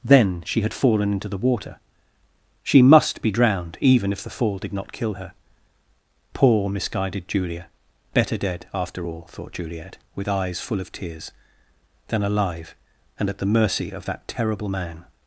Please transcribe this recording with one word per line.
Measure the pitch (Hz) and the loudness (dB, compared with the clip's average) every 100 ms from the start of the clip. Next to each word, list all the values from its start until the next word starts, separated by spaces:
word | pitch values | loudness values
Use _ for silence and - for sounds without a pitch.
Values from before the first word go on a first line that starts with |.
Then | 110 135 101 90 | 6 6 6 -2
she | - 117 | -4 -2
had | 104 | -2
fallen | - 131 107 101 | 2 2 4 2
into | 101 101 | -2 -4
the | 95 | -2
water? | 123 123 - 85 _ _ _ _ _ _ _ _ | 0 -2 -6 -16 _ _ _ _ _ _ _ _
She | - 139 | 4 8
must | 127 151 - - | 10 8 6 -4
be | 110 | -2
drowned | 104 117 98 85 82 | 2 2 0 -6 0
even | 135 127 98 | 4 4 2
if | 101 | -4
the | 113 | -8
fall | - 113 98 | -4 -2 -2
did | 98 | -6
not | 98 - | -6 -8
kill | - 113 95 | -6 -4 -4
her. | 92 - _ _ _ _ _ _ _ _ _ | -10 -14 _ _ _ _ _ _ _ _ _
Poor, | - 131 110 98 | 2 4 4 0
misguided | 98 - 104 95 95 - | -4 -4 -4 -4 -6 -4
Julia. | 101 90 85 87 _ _ _ _ | -4 -2 -6 -12 _ _ _ _
Better | 120 113 104 | 0 0 -2
dead, | 98 90 - | -4 -6 -8
after | 98 90 - 85 | -6 -6 -6 -8
all, | 82 85 | -8 -12
thought | - - | -14 -12
Juliet, | - 82 82 87 - _ - | -8 -8 -8 -12 -18 _ -6
with | 98 | -2
eyes | 98 92 90 | -2 -2 -6
full | - 104 | -4 -4
of | 92 | -4
tears, | - 87 80 - _ _ _ _ _ _ _ - | -8 -10 -8 -14 _ _ _ _ _ _ _ -4
than | 110 | -2
alive, | 101 104 95 82 80 - _ _ _ - | 0 0 -2 -4 -12 -18 _ _ _ -4
and | 98 | -4
at | 98 | -2
the | 98 | 0
mercy | 113 107 - 90 | 2 2 -2 -6
of | 92 - | -6 -8
that | 87 - | -8 -8
terrible | - 110 104 104 | -4 -2 -2 -4
man. | 95 87 82 - _ | -4 -6 -10 -18 _